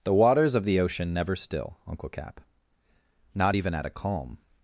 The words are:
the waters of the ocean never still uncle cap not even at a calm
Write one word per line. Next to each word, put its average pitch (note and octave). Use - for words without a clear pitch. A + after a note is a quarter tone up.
the G2+
waters B2+
of G#2
the F#2+
ocean F2
never F2
still -
uncle D#2+
cap -
not G2
even F#2
at D2+
a C#2+
calm C#2+